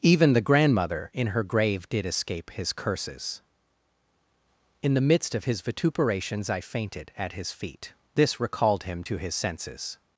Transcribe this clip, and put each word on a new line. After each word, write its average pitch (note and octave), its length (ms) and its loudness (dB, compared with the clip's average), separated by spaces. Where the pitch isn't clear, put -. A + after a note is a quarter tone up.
Even E3 300 8
the A#2 80 6
grandmother G2 720 2
in B2 140 -2
her G#2+ 160 0
grave G2+ 440 0
did G2 200 -2
escape - 440 -6
his - 220 -6
curses. - 720 -8
In C#3 140 2
the C3 60 4
midst D3 340 2
of G#2+ 100 -4
his A#2 160 -2
vituperations A2 920 -2
I F#2+ 120 -2
fainted G#2 560 -8
at F#2 160 -6
his F#2 180 -8
feet. - 420 -12
This D3+ 240 2
recalled A2 440 0
him F2 200 -6
to G2 140 -4
his E2 180 -6
senses. - 640 -8